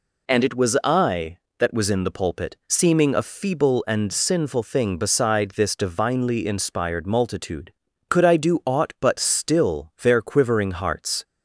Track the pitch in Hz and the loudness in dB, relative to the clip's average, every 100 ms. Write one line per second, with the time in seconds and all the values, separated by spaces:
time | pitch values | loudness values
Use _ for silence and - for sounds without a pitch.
0 | _ _ - 127 127 123 123 123 131 170 | _ _ 0 2 2 2 2 2 2 2
1 | 160 90 82 85 _ _ 120 113 101 98 | 2 -2 -6 -12 _ _ -2 0 0 0
2 | 92 - 92 82 85 - _ - 175 160 | -2 -2 -4 -2 -8 -10 _ 0 2 4
3 | 147 120 117 - 202 160 143 123 - 107 | 4 2 -2 -8 -6 0 2 2 0 -2
4 | 104 - - 180 147 127 110 139 107 87 | -2 -2 -2 -2 0 -4 -2 -2 -2 -2
5 | 104 - 117 107 101 104 104 - 95 85 | -2 0 0 0 -2 0 -2 0 -4 -2
6 | 113 127 123 117 95 101 - - 85 85 | -2 0 -2 -2 -2 -4 -6 -4 -4 -4
7 | 87 113 120 92 - 78 - _ _ _ | -2 -2 -2 -6 -8 -10 -12 _ _ _
8 | _ 180 170 170 156 170 - 131 - - | _ 4 4 4 2 0 0 -2 -2 0
9 | 127 - - - - 160 117 78 78 _ | 0 0 -2 -2 2 2 2 -2 -8 _
10 | 123 120 - 143 120 110 98 87 92 - | 2 2 2 2 2 2 0 -2 -4 -4
11 | - - - _ | -6 -8 -8 _